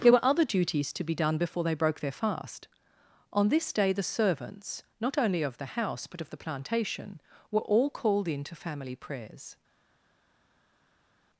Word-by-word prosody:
There 240 - +11
were 245 0 +8
other 290 +5 +5
duties 175 - +1
to 180 - -3
be 165 +1 -1
done 155 -1 +2
before 170 +1 -1
they 165 -1 +1
broke 155 0 +1
their 145 -2 -2
fast. 215 +10 -4 0.7
On 205 0 +5
this 320 +1 +3
day, 195 -2 +4
the 195 +1 -1
servants, 195 - -1 0.2
not 250 +6 -2
only 195 - +3
of 135 -4 -2
the 140 - -8
house, 230 -3 -2
but 175 -2 -9
of 150 - -10
the - - -10
plantation, 180 +5 -3 0.3
were 215 - +4
all 230 +7 +4
called 205 -7 +1
in 145 -4 -2
to 170 - -10
family 145 -6 -7
prayers. 125 -5 -10
180 Hz, 175 wpm, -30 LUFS, 150-215 Hz, 0.7 s, There